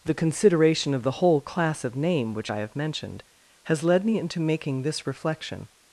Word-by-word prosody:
The 160 - 0
consideration 160 -3 +4
of 130 -3 -2
the 135 - +1
whole 160 +1 +4
class 160 -1 -2
of 130 0 -5
name 140 -6 0
which 110 +1 -6
I 105 -1 -4
have 105 +4 -8
mentioned 150 0 -6 0.4
has 160 -1 -1
led 180 +4 +4
me 225 -3 +2
into 170 +1 -5
making 155 -4 -2
this 155 -1 -4
reflection. 155 +4 -6
155 Hz, 195 wpm, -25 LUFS, 135-165 Hz, 0.4 s, consideration